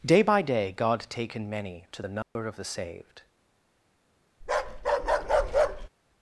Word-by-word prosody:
Day 175 Hz, +6 st, +8 dB
by 210 Hz, -2 st, +6 dB
day 110 Hz, -, 0 dB
God 115 Hz, +3 st, +1 dB
taken 115 Hz, -2 st, -6 dB
many 100 Hz, -5 st, -8 dB
to -, -, -11 dB
the 100 Hz, -, -7 dB
number 110 Hz, +3 st, -6 dB
of 110 Hz, -, -7 dB
the -, -, -11 dB
saved. -, -, -9 dB
110 Hz, 115 wpm, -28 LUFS, 100-120 Hz, -, Day